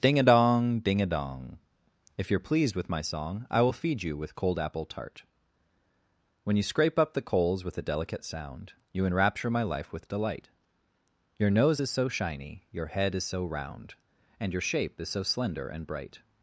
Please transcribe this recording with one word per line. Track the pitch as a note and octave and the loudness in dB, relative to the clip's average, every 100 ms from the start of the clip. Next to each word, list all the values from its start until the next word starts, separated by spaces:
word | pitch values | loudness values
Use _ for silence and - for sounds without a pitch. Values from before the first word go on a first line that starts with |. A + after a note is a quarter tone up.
Ding | C3 C#3+ | 4 6
a | |
dong, | B2+ A#2+ A#2+ A#2+ A#2+ A#2 | 8 8 8 4 2 2
ding | G#2 G2 | 2 2
a | |
dong! | F#2+ D#2 C#2 C2 B1+ E2+ _ _ _ _ _ - | 0 -2 -2 -8 -12 -16 _ _ _ _ _ -8
If | G2 | 0
you're | F#2+ | 0
pleased | - D#3 C#3+ | 2 0 0
with | F#2 - | -2 -2
my | E2 | -4
song, | D2+ D#2 D#2 G2+ B2+ | -4 -6 -6 -6 0
I | A#2 | 2
will | B2 | 4
feed | B2 E3 B2+ | 2 -4 -2
you | F2 D2 | -4 -4
with | D2+ | -6
cold | - F#2 E2+ | -2 -2 0
apple | D#2 D#2+ | -2 -4
tart. | D#2 - A#1 - _ _ _ _ _ _ _ _ _ _ _ _ | -8 -10 -12 -14 _ _ _ _ _ _ _ _ _ _ _ _
When | - | 0
you | G#2 | 0
scrape | G2 - D#3+ - | 2 2 2 2
up | D#3 | 0
the | - | -2
coals | - F#2+ F2 F#2 | 0 2 4 0
with | F2+ F2 | -4 -4
a | |
delicate | D#2 D2+ E2 - | -4 -4 -4 -8
sound, | - D#2+ D2 C2+ F#2+ - _ | -8 -10 -10 -12 -16 -20 _
You | F#2 | -2
enrapture | F#2+ F2+ G2+ - A#2+ | 2 4 2 2 -2
my | A#2 | -2
life | G#2+ C#2+ - | -2 -4 -6
with | E2+ _ | -12 _
delight, | G#2 G#2+ - _ _ _ _ _ _ _ _ _ _ | -4 -4 -6 _ _ _ _ _ _ _ _ _ _
Your | G#2 | 4
nose | G2+ D3 C#3+ | 6 4 2
is | C3+ | 0
so | - B2+ | 0 -2
shiny, | - F2 C#2+ D2 E2 _ | 0 -4 -4 -10 -16 _
your | E2+ | -8
head | D#2 G2 G2 | -6 0 0
is | F#2 | 0
so | - F#2 | -4 -4
round, | F2 D2+ C#2 A1+ - - _ _ _ _ | -4 -6 -8 -12 -16 -20 _ _ _ _
And | G2+ | -4
your | F2+ | -2
shape | - D#3 E2 - | -2 -2 -4 -6
is | E2 | -6
so | G2+ | -4
slender | F#2+ - B2 D2 A#1+ | -4 -2 -4 -4 -8
and | E2 | -8
bright! | D#2 D2+ C2+ - _ _ | -8 -8 -8 -18 _ _